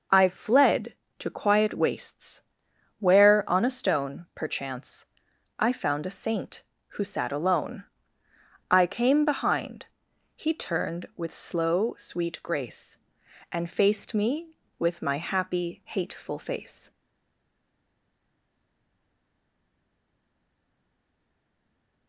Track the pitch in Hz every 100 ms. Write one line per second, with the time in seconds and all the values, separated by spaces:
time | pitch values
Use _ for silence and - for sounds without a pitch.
0 | _ 190 190 - - 254 277 - 208 _
1 | _ _ - - 208 208 214 156 156 120
2 | - - - - _ _ _ _ _ _
3 | 190 196 208 208 - 180 240 - - 151
4 | 139 151 170 - 156 - 135 131 - -
5 | - _ _ _ _ - 233 247 151 147
6 | 147 - 220 220 139 - _ _ _ -
7 | 202 - 123 143 175 170 - - - _
8 | _ _ _ _ _ _ _ 185 180 -
9 | 240 294 294 269 214 147 - - - _
10 | _ _ _ _ 302 320 - 170 170 170
11 | - - 165 - - 170 165 175 226 -
12 | - - 170 - - 151 120 - - -
13 | _ _ _ - - 170 170 - 196 208
14 | - 214 208 302 330 _ _ _ 170 170
15 | 139 143 - 190 180 180 170 - - 208
16 | 175 - - 147 - 143 - - - _
17 | _ _ _ _ _ _ _ _ _ _
18 | _ _ _ _ _ _ _ _ _ _
19 | _ _ _ _ _ _ _ _ _ _
20 | _ _ _ _ _ _ _ _ _ _
21 | _ _ _ _ _ _ _ _ _ _